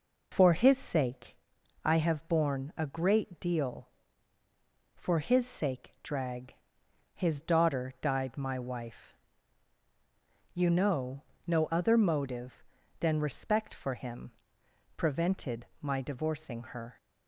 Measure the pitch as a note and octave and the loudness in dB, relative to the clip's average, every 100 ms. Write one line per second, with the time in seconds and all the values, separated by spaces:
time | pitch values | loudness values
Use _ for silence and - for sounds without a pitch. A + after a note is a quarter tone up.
0 | _ _ _ - F3+ E3+ B3+ C4 - D#3+ | _ _ _ 6 6 8 4 6 2 2
1 | B2+ - - - _ _ _ _ - D#3+ | 0 -4 -18 -20 _ _ _ _ 0 2
2 | D#3+ D#3 - E3 D3 C3+ C#3 - D3 D#3+ | 2 -2 -2 0 0 -2 -6 -6 -6 -2
3 | F3 A3 - E3+ F3 E3+ C3 C3 - _ | 2 2 0 -6 -2 0 -2 -6 -16 _
4 | _ _ _ _ _ _ _ _ _ - | _ _ _ _ _ _ _ _ _ -10
5 | - E3 - B3 A#3+ - C#3+ C3 - _ | -2 -2 2 2 2 0 -2 -4 -12 _
6 | - C#3+ B2+ B2 B2+ - _ _ _ _ | -6 -4 -4 -6 -12 -20 _ _ _ _
7 | _ - F3 D3 - E3 E3 C3+ B2+ - | _ -2 0 0 0 2 4 0 -6 -4
8 | C#3+ C3+ C3 C#3+ C3+ C3 B2 B2 A#2 - | -2 0 -2 -4 -4 -4 -4 -6 -8 -14
9 | - _ _ _ _ _ _ _ _ _ | -20 _ _ _ _ _ _ _ _ _
10 | _ _ _ _ _ F3 F3 E3+ G3+ D#3 | _ _ _ _ _ -2 2 4 2 0
11 | B2+ C#3 _ _ - E3 D#3+ E3+ F3+ A3+ | -4 -8 _ _ -2 0 2 0 2 4
12 | G3 D3+ C#3 A#2+ B2+ - - _ _ _ | 4 2 0 -6 -8 -14 -20 _ _ _
13 | E3 D#3 D3+ - - G#3+ - - C3+ B2+ | 0 2 0 -4 0 0 -2 -8 -6 -6
14 | B2+ A#2+ B2 _ _ _ _ _ _ - | -8 -10 -12 _ _ _ _ _ _ -2
15 | D#3+ C#3 E3+ F#3+ - A#2 - - D3 C3+ | -2 0 0 0 -4 -6 -10 -8 -4 -2
16 | C3 C3 D#3 D3+ - A#2 A2+ A#2+ A#2+ - | -4 -4 -4 -4 -6 -8 -8 -10 -10 -14
17 | _ _ | _ _